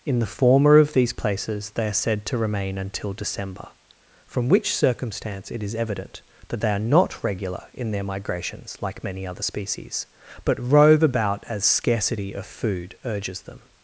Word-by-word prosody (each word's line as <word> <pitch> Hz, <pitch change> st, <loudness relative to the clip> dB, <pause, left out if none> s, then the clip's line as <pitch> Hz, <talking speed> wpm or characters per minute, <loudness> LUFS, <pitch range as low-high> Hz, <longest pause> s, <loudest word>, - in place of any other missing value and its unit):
In 130 Hz, -6 st, 0 dB
the 115 Hz, -, +1 dB
former 135 Hz, +7 st, +6 dB
of 150 Hz, 0 st, +6 dB
these 125 Hz, -2 st, +3 dB
places 105 Hz, -1 st, -3 dB
they 110 Hz, 0 st, -2 dB
are 105 Hz, -, -3 dB
said 105 Hz, 0 st, 0 dB
to 125 Hz, -, -1 dB
remain 100 Hz, -4 st, -2 dB
until 95 Hz, +1 st, -5 dB
December; 100 Hz, -1 st, -6 dB, 0.6 s
from 125 Hz, 0 st, -2 dB
which 205 Hz, +2 st, +4 dB
circumstance 110 Hz, -5 st, -2 dB
it 115 Hz, -, -6 dB
is 105 Hz, +2 st, -5 dB
evident 105 Hz, -4 st, -5 dB, 0.2 s
that 120 Hz, -, -5 dB
they 110 Hz, -1 st, +1 dB
are 100 Hz, -, 0 dB
not 145 Hz, -, +3 dB
regular 95 Hz, -2 st, -4 dB
in 120 Hz, -4 st, -5 dB
their 100 Hz, -1 st, -3 dB
migrations 95 Hz, -3 st, -6 dB
like -, -, -6 dB
many 95 Hz, 0 st, -6 dB
other 90 Hz, 0 st, -8 dB
species, 100 Hz, -1 st, -3 dB, 0.4 s
but -, -, +1 dB
rove 150 Hz, +5 st, +7 dB
about 110 Hz, -8 st, +1 dB
as 105 Hz, -3 st, -2 dB
scarcity 105 Hz, -3 st, +2 dB
of 100 Hz, 0 st, -8 dB
food 95 Hz, -6 st, -5 dB
urges 100 Hz, -5 st, -5 dB
them. -, -, -17 dB
105 Hz, 175 wpm, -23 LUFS, 100-120 Hz, 0.6 s, rove